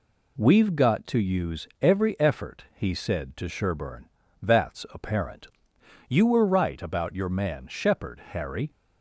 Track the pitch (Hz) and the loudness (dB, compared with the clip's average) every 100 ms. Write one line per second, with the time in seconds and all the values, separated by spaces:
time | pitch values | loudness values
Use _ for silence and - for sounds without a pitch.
0 | _ _ _ - 110 208 214 151 123 107 | _ _ _ 2 6 6 4 4 2 2
1 | - 123 95 92 85 82 - _ 147 196 | -2 -2 0 0 -2 -6 -10 _ 2 4
2 | 220 - 151 - 78 - - _ 98 87 | 0 2 0 0 -10 -14 -20 _ -2 -2
3 | - 90 69 - 90 - 98 78 71 60 | -2 -2 -4 -10 -10 -4 -4 -4 -8 -12
4 | - _ _ _ 95 113 80 - - - | -20 _ _ _ 2 2 2 -12 -16 -14
5 | - 107 85 104 - _ _ _ _ - | -4 -4 -4 -10 -20 _ _ _ _ -20
6 | _ 135 233 233 208 185 135 80 85 87 | _ 2 4 4 2 2 0 -4 -6 -4
7 | 82 92 95 92 98 69 65 - 202 196 | -4 -4 -2 -2 -2 -6 -12 -2 0 0
8 | - - - 87 71 78 151 _ _ _ | -4 -14 -10 -8 -6 -6 -8 _ _ _